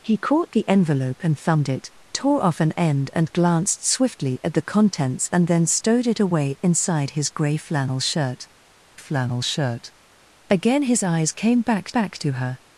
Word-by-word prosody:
He 220 -1 +1
caught 310 - 0
the 220 -3 0
envelope 150 -9 +1
and 160 -4 +1
thumbed 150 -2 0
it, 130 -1 -5 0.2
tore 280 +1 +1
off 180 -5 +1
an 160 -2 +2
end 145 -6 -1
and 165 -2 0
glanced 175 +1 +2
swiftly 170 - 0
at 165 - -4
the 160 - +2
contents 170 -8 0
and 175 -1 +3
then 170 -1 +2
stowed 235 +8 +3
it 225 -2 0
away 155 -9 0
inside 165 -5 +1
his 145 -2 -1
grey 150 -1 -2
flannel 135 -4 -3
shirt 130 -2 -2 0.5
flannel 125 -4 -4
shirt. 125 -2 -3 0.6
Again 230 - +3
his 245 -5 +2
eyes 165 -4 +1
came 235 +3 +2
back 215 -5 -2
back 220 -7 -2
to 150 -5 -2
her. 130 0 -6
165 Hz, 175 wpm, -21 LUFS, 140-205 Hz, 0.6 s, and